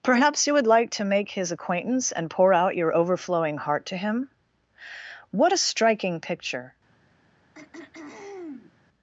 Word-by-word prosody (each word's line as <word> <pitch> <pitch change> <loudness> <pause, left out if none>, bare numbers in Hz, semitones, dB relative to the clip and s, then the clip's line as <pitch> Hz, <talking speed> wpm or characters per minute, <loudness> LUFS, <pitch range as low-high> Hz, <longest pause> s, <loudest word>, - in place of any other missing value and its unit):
Perhaps 285 +4 +4
you 290 - +2
would 290 -3 +3
like 225 +1 +4
to 210 - -4
make 200 0 0
his 185 -3 -5
acquaintance 190 +9 -2
and 165 -1 -5
pour 185 +4 +4
out 180 +3 +2
your 165 -2 0
overflowing 170 -3 -1
heart 145 0 -3
to 190 - -8
him? 220 +8 -4 1.0
What 355 - +3
a 385 - +1
striking 215 - +1
picture! 130 -7 -8
190 Hz, 135 wpm, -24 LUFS, 170-230 Hz, 1.0 s, Perhaps